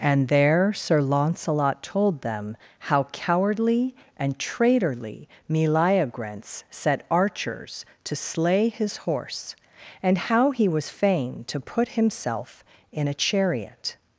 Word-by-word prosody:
And 140 -3 +3
there 155 +8 +5
Sir 165 -5 +2
Launcelot 145 0 0
told 195 -8 0
them 110 -1 -6 0.2
how 140 -3 +1
cowardly 225 +7 +1 0.2
and 140 -2 -2
traitorly 165 - 0 0.2
Meliagrance 155 - 0
set - - -1
archers 185 +5 -1 0.2
to - - -4
slay 185 +7 +1
his 215 -2 -4
horse, - - -5 0.5
and 185 0 +3
how 240 +8 +3
he 225 -7 +2
was 155 -3 -1
fain 170 -13 -1
to 145 - -4
put 235 - -2
himself 220 - -2 0.3
in 145 -1 -1
a 145 - -2
chariot. 175 - -1
165 Hz, 120 wpm, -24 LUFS, 140-205 Hz, 0.5 s, there